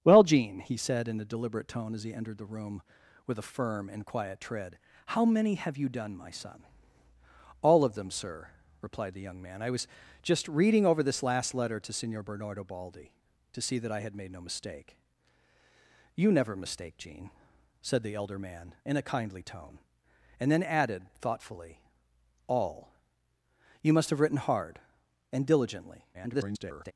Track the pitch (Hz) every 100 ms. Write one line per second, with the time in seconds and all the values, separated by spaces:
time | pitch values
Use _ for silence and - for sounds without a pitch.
0 | 160 208 180 151 110 95 - 117 - 123
1 | 117 110 104 117 117 107 - 123 110 110
2 | 110 107 110 104 101 110 104 101 - _
3 | _ - - 110 - - 120 104 98 104
4 | 104 120 101 95 - 110 92 - _ -
5 | - 226 233 220 214 196 175 139 139 123
6 | 107 92 85 - - 82 - - _ _
7 | _ _ - - - - 147 165 135 104
8 | 95 - 101 80 - - _ _ 104 -
9 | 98 95 95 92 90 95 117 123 - -
10 | - - - 170 - 151 208 220 190 160
11 | 139 - 127 127 - 131 117 110 - -
12 | 117 110 101 104 104 101 95 90 90 85
13 | - _ _ _ _ - - 127 113 107
14 | 107 101 95 92 87 - 104 73 - _
15 | _ _ _ _ _ _ _ _ _ _
16 | _ - 202 170 113 95 87 - 85 -
17 | 87 76 95 _ _ _ _ _ - 127
18 | 110 104 101 98 92 87 87 - - 143
19 | - 135 110 92 - 90 73 - _ _
20 | _ _ _ - 131 156 180 160 127 92
21 | 92 _ 120 113 - 90 82 78 _ _
22 | _ _ _ _ - 127 92 76 - _
23 | _ _ _ _ _ _ _ _ 156 156
24 | 151 143 151 139 - 113 80 - _ _
25 | _ _ _ 131 135 156 120 98 87 85
26 | _ 90 117 135 - 104 92 73 -